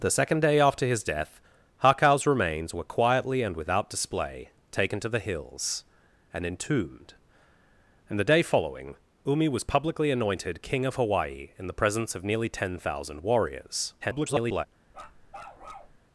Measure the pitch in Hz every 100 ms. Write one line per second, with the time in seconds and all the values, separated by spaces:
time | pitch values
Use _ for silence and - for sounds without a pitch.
0 | 92 - - 160 151 147 143 - 127 120
1 | - 76 78 - _ _ _ _ 127 135
2 | 147 143 147 135 87 78 82 85 - -
3 | 117 127 127 131 110 82 78 92 - 101
4 | - 95 73 65 - _ _ - 98 104
5 | 113 117 107 82 64 69 - - _ _
6 | _ _ _ 87 87 90 - 147 82 -
7 | - - _ _ _ _ _ _ _ _
8 | _ 104 98 160 160 131 78 65 67 -
9 | _ _ 135 147 160 120 - 143 151 160
10 | 151 127 107 92 92 85 - 131 131 127
11 | 113 95 76 69 69 - 92 - 110 107
12 | 113 95 98 110 113 - 98 90 87 71
13 | 73 73 87 120 82 67 - - - _
14 | - 123 151 131 117 92 - _ _ -
15 | - - - - - - - - - -
16 | _